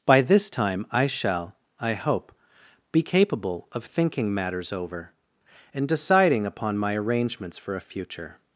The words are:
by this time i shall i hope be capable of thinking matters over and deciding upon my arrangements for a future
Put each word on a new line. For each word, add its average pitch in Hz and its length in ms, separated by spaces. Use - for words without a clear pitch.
by 135 160
this 185 280
time 98 440
i 127 160
shall 92 480
i 113 140
hope 107 380
be 165 100
capable 147 720
of 117 120
thinking 143 480
matters 92 400
over 87 400
and 139 160
deciding 160 560
upon 104 320
my 104 180
arrangements 113 640
for - 180
a 92 60
future 85 580